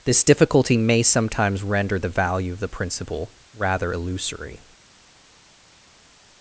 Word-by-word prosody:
This 125 Hz, -3 st, +5 dB
difficulty 145 Hz, -4 st, +4 dB
may 115 Hz, +1 st, +3 dB
sometimes 110 Hz, -4 st, +2 dB
render 100 Hz, -1 st, -2 dB
the 90 Hz, -, -5 dB
value 90 Hz, 0 st, -2 dB
of 90 Hz, -, -13 dB
the 95 Hz, -, -5 dB
principle 95 Hz, -1 st, -8 dB, 0.2 s
rather 95 Hz, -4 st, -3 dB
illusory. 90 Hz, +2 st, -7 dB
100 Hz, 110 wpm, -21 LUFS, 95-115 Hz, 0.2 s, This